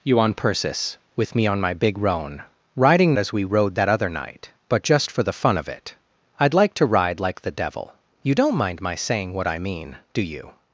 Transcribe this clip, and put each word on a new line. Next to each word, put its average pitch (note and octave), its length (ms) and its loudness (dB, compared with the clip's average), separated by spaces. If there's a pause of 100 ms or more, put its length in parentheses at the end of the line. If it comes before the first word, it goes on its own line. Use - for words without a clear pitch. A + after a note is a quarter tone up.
"You B2 160 4
on A2 140 4
Persis, - 640 -4 (180)
with - 200 -2
me A2+ 100 2
on G2+ 160 0
my F2+ 120 0
big G2 260 -2
roan, D#2 420 -2 (340)
riding D#3+ 420 4
as G#2 160 -2
we G2+ 120 0
rode G2+ 320 2
that G2 120 2
other G#2 200 2
night, - 420 -10 (160)
but A#2+ 160 0
just - 280 2
for B2 120 -2
the F#2+ 100 -2
fun A2+ 240 0
of D2+ 120 -6
it. - 260 -14 (440)
I'd C#3+ 140 2
like G3 220 4
to D#3+ 100 2
ride F#2 360 0
like F#2 220 -4
the F2+ 100 -6
devil.... D2+ 400 -8 (280)
You C3+ 140 0
don't C4 220 2
mind F#2 240 -4
my F2 160 -4
saying F#2+ 360 -4
what F#2 140 -2
I E2 120 -2
mean, E2 400 -8 (180)
do A2 80 -2
you? D2+ 320 -10 (200)